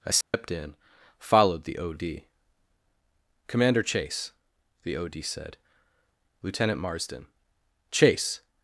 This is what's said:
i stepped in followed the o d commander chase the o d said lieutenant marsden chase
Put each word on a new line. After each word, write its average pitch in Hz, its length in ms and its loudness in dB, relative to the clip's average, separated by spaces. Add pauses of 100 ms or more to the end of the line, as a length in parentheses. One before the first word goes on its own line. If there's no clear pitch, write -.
i - 60 -2
stepped - 400 0
in 76 260 -8 (420)
followed 98 480 4
the - 120 -8
o 85 140 -6
d 82 360 -8 (1200)
commander 120 360 4
chase - 480 -4 (520)
the 71 120 -4
o 85 140 -6
d 78 120 -10
said - 360 -10 (840)
lieutenant 98 380 -2
marsden 82 460 -8 (680)
chase - 480 4 (240)